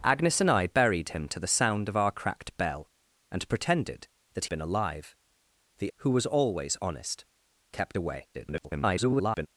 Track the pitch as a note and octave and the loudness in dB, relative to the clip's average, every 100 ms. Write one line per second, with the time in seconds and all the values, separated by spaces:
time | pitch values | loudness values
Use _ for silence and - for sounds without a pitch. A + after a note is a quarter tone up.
0 | A#2 C#3 E3 - F#3+ G#2+ F2+ C3 A#2+ F2+ | 2 2 2 4 4 4 4 4 4 4
1 | D#2+ E2 D2 - F2 - A#2+ G#2 G#2 G#2 | -2 -6 -6 -6 -2 2 2 0 0 2
2 | G2+ - - - - - E2+ C#2+ D2+ _ | 2 0 -6 -4 -12 -4 -2 -2 -12 _
3 | _ _ _ F#2 - A#2 - F3 A2 - | _ _ _ -8 -4 -2 0 0 0 -8
4 | - _ _ - - D#2+ D#2+ G2+ G2+ D2+ | -16 _ _ -8 -6 -4 -2 -2 -2 -6
5 | - _ _ _ _ _ _ _ G2 _ | -14 _ _ _ _ _ _ _ -8 _
6 | C#3 B2+ - D3 C3 F2 C#2+ - F#2+ C#2 | 0 2 2 2 2 0 -6 -4 -4 -6
7 | - - - _ _ _ _ - G2 G2+ | -10 -12 -14 _ _ _ _ -8 -4 -4
8 | E2 C#2 - - - D2+ - D2+ G#2 F#2 | -4 -6 -10 -14 -8 -8 -6 -2 0 2
9 | B2 C3+ G#2+ G#2+ D#2 | 2 2 0 -2 -4